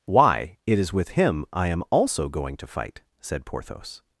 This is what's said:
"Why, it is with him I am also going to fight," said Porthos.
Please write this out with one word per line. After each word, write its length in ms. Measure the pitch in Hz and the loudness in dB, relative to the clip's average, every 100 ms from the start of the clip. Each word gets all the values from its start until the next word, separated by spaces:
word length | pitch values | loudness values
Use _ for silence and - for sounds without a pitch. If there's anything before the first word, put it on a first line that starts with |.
"Why, 520 | - 101 139 62 69 - | 4 4 6 2 -4 -6
it 140 | - 104 | 0 2
is 140 | 90 | 2
with 160 | 92 87 | -2 0
him 360 | - 180 78 73 | 2 2 2 -4
I 140 | - 90 | -2 0
am 160 | 85 - | -2 0
also 400 | 147 233 - 71 | 2 2 -2 -4
going 280 | 76 69 69 | -4 -6 -8
to 100 | - | -10
fight," 340 | - 55 - _ _ | -8 -10 -12 _ _
said 240 | - 71 | -8 -8
Porthos. 560 | 67 67 - - - - _ _ | -6 -10 -10 -16 -16 -20 _ _